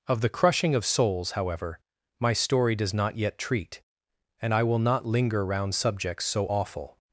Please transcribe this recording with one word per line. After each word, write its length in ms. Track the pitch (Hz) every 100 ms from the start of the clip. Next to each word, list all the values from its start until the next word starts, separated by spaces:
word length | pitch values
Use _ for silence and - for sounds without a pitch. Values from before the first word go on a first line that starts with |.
| -
Of 140 | 120
the 80 | 113
crushing 440 | - 180 - 170
of 120 | 135
souls, 460 | - - 113 92 90
however, 480 | - 92 85 87 82 _ _ _ _
my 140 | 120
story 420 | 113 - 131 120
does 180 | 107 101
not 240 | 104 104 110
yet 200 | 104 -
treat, 440 | - 120 85 - _ _ _ _ _ _
and 120 | 113
I 100 | 110
will 160 | 117 117
not 260 | 117 127
linger 400 | 110 117 123 107
round 300 | 95 98 98
subjects 500 | 98 117 98 92 85
so 220 | - 107
awful. 540 | 101 101 98 82 71 _ _